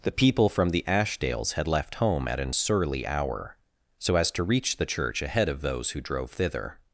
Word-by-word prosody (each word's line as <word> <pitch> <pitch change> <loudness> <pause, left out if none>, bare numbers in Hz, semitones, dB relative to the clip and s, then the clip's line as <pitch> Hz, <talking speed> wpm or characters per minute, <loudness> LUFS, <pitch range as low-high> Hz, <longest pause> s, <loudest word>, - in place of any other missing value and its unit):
The - - 0
people 130 -5 +5
from 90 -3 +2
the 85 0 +1
Ashdales 105 +3 0
had 75 - -3
left 80 -3 -1
home 65 -3 +1
at 65 +2 -3
an 65 -2 -4
surly 70 +1 +1
hour, 70 -2 -4 0.4
so 90 - +1
as 85 - +4
to 90 - -2
reach 125 +7 +1
the - - 0
church - - -2
ahead - - +1
of 70 +1 -6
those 65 -4 -2
who - - -7
drove 65 - -5
thither. - - -4
75 Hz, 210 wpm, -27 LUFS, 65-95 Hz, 0.4 s, people